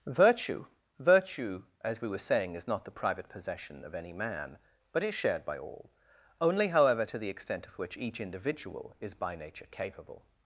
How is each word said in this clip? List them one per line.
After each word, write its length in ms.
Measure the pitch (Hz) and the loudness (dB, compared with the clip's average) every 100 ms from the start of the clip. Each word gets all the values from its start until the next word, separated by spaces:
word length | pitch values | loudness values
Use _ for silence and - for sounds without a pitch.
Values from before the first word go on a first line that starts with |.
| - | -4
Virtue 580 | 131 202 240 - - - _ _ - | 8 8 8 -2 -6 -8 _ _ 0
virtue, 640 | 139 185 185 - 113 92 - _ | 8 8 6 -6 -4 -6 -10 _
as 180 | - 110 | -4 -2
we 60 | 117 | -2
were 180 | 98 | -4
saying, 300 | - 123 92 | 2 2 2
is 120 | 85 104 | -6 -4
not 180 | 104 | -4
the 120 | - - | -4 -2
private 320 | 101 87 - | -2 -2 -8
possession 540 | 98 92 87 - 71 | -8 -8 -8 -10 -14
of 100 | 65 | -10
any 180 | 85 85 | -8 -8
man, 460 | 87 113 85 69 69 _ _ _ | -6 -4 -4 -8 -12 _ _ _
but 120 | 165 | -2
is 100 | 214 | -2
shared 320 | 202 113 85 | 0 0 0
by 140 | 76 71 | -4 -6
all, 320 | 69 - - _ _ - _ _ | -8 -12 -18 _ _ -20 _ _
only 300 | 165 196 208 | 2 4 4
however 360 | 165 139 117 | 6 6 6
to 140 | 107 113 | 0 -2
the 100 | 104 | -4
extent 380 | 92 - 92 - | -6 -4 -6 -6
of 100 | - | -8
which 200 | 90 - | -8 -4
each 220 | 120 - | -6 -4
individual 760 | 98 92 120 - 95 - - - | -6 -4 -4 -4 -8 -10 -12 -10
is 140 | 107 | -10
by 220 | - 90 | -6 -6
nature 320 | 85 78 - - | -6 -10 -14 -16
capable. 560 | - 95 - - - _ _ | -8 -8 -8 -16 -18 _ _